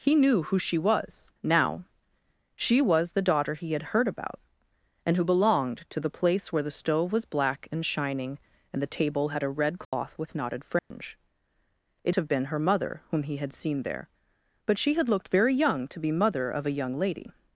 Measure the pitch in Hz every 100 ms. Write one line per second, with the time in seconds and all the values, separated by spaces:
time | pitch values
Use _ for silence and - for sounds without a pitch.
0 | - 302 269 226 151 190 - 165 180 214
1 | - - - _ - 165 80 170 180 _
2 | _ _ _ _ _ - - 240 254 160
3 | 175 - 185 151 147 156 165 151 - 220
4 | 240 - - - _ _ _ _ _ _
5 | - 175 175 180 214 165 127 117 - -
6 | 156 - 175 190 - 160 147 - - 156
7 | 180 220 - 147 135 139 - 160 160 -
8 | 143 135 131 143 _ _ _ - 143 -
9 | 151 147 147 147 139 139 147 175 - 127
10 | 131 - 160 151 123 123 - 175 _ -
11 | - - _ _ _ _ _ _ _ _
12 | - 175 151 135 139 151 156 196 - -
13 | _ 156 143 143 143 - 160 143 120 67
14 | - _ _ _ _ _ - 208 285 302
15 | 247 196 - 190 240 269 302 147 127 165
16 | 156 160 214 156 127 143 147 143 127 135
17 | 190 165 - _ _